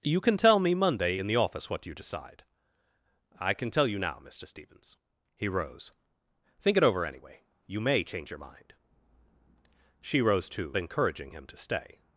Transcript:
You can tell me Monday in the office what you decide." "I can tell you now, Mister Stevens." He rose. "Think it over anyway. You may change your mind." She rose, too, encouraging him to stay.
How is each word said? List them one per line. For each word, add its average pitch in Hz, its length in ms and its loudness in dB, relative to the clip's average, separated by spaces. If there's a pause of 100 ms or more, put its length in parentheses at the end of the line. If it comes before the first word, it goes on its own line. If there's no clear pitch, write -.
You 156 160 2
can 214 160 4
tell 220 220 8
me 180 160 2
Monday 107 460 2
in 98 100 -4
the 110 80 0
office 110 340 0
what 87 160 -6
you 85 80 -10
decide." - 520 -10 (920)
"I 95 160 0
can 120 160 -4
tell 147 160 2
you 104 140 -2
now, 78 240 -4
Mister - 240 -12
Stevens." - 480 -18 (400)
He 104 140 -4
rose. 80 420 -4 (720)
"Think 196 160 2
it 170 80 6
over 92 200 4
anyway. 67 360 -12 (260)
You 101 140 -4
may 117 240 2
change 78 260 -8
your 73 140 -10
mind." - 300 -20 (1200)
She - 220 0
rose, 104 280 4
too, 82 280 -6
encouraging 87 540 -2
him 73 160 -14
to - 100 -18
stay. - 440 -8 (160)